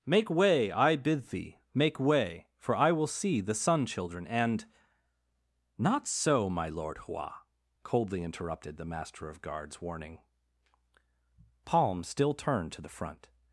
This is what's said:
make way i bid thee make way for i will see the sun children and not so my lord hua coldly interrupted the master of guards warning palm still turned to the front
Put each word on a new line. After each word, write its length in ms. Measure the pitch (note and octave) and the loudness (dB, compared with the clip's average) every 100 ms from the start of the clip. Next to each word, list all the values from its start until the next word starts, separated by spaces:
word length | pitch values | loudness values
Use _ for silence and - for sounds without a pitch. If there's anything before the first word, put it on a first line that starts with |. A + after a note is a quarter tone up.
make 240 | - F#3+ A3 | 4 2 4
way 420 | E3 G3 D#3 G#2 | 4 6 6 4
i 240 | F2 C#3+ | 4 4
bid 320 | D#3 D3 D3+ - | 4 2 0 -2
thee 320 | F2+ E2 - _ | -8 -8 -16 _
make 260 | B2 D#3 D3+ | 2 2 4
way 480 | C3+ D3 F#2 E2+ _ _ | 4 4 2 -6 _ _
for 180 | - | -2
i 160 | A2 D3+ | 4 4
will 160 | D#3+ D3+ | 4 0
see 340 | - G3+ C3 | -2 0 0
the 120 | G2 | 0
sun 320 | G#2+ - E3 | 0 2 2
children 400 | A#2+ - F2 F2 E2+ | 0 -2 -6 -8 -4
and 380 | A#2 A#2 A2 - _ _ _ _ _ _ _ _ _ _ - | 0 2 0 -4 _ _ _ _ _ _ _ _ _ _ -2
not 300 | C#3 C4+ - | 0 0 -2
so 420 | - D#3+ C3+ F#2+ | -2 2 2 2
my 200 | F2 D#2+ | -2 -4
lord 300 | D#2+ D#2 - | -4 -6 -8
hua 420 | - E2+ D2 - _ _ _ _ | -8 -8 -8 -12 _ _ _ _
coldly 400 | - B2 G#2+ F#2 | 0 0 0 -4
interrupted 540 | E2+ - E2+ D#2+ - D2+ | -4 -6 -6 -6 -10 -10
the 80 | |
master 440 | E2 E2 C#2+ - D#2 | -8 -6 -8 -12 -14
of 120 | D2+ | -12
guards 400 | D#2+ D2+ D2+ - | -10 -10 -10 -10
warning 400 | F2 E2 D#2+ E2 _ _ _ _ _ _ _ _ _ _ _ _ - _ - | -8 -8 -12 -16 _ _ _ _ _ _ _ _ _ _ _ _ -20 _ 0
palm 340 | E3+ B2+ F2+ | 2 4 0
still 300 | F2 - C#3+ | -6 0 0
turned 400 | D3 - B2 E2 | 0 0 0 -2
to 80 | - | -8
the 80 | D#2 | -14
front 400 | - D#2+ D2+ - _ _ | -10 -10 -10 -20 _ _